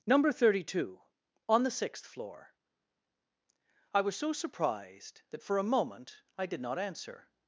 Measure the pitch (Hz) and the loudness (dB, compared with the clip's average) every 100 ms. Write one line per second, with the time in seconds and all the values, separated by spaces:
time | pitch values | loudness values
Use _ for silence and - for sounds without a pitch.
0 | - 269 294 254 233 196 160 180 113 92 | 4 4 4 4 4 4 -2 -2 -2 -6
1 | _ _ _ _ - 226 254 254 180 - | _ _ _ _ 2 4 4 -2 -6 -6
2 | - - 104 80 - _ _ _ _ _ | -14 -10 -10 -12 -20 _ _ _ _ _
3 | _ _ _ _ _ _ _ _ _ 202 | _ _ _ _ _ _ _ _ _ 2
4 | 196 190 302 302 285 - 151 104 98 98 | 2 0 -2 -2 -6 0 0 0 -8 -16
5 | - - _ 151 - 196 202 254 147 101 | -20 -20 _ -14 0 0 2 2 2 -6
6 | 127 - _ - 190 165 123 143 202 170 | -16 -20 _ -8 -6 -4 -4 -4 -4 -8
7 | - 95 _ _ | -12 -14 _ _